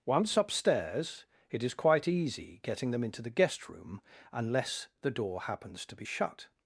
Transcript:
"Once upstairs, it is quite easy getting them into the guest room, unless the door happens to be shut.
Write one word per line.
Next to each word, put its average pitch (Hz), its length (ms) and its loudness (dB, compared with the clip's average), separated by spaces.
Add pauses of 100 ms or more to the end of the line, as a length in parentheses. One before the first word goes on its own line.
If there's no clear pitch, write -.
"Once 165 300 2
upstairs, 139 880 2 (260)
it 117 100 -2
is 123 140 -2
quite 156 320 6
easy 175 560 -2
getting 120 260 -2
them 120 140 0
into 117 180 -6
the 117 80 -8
guest - 400 2
room, 90 340 -12 (300)
unless 120 560 -2 (140)
the 139 100 0
door 95 300 -4
happens - 440 -8
to - 100 -16
be - 100 -12
shut. - 460 -4 (160)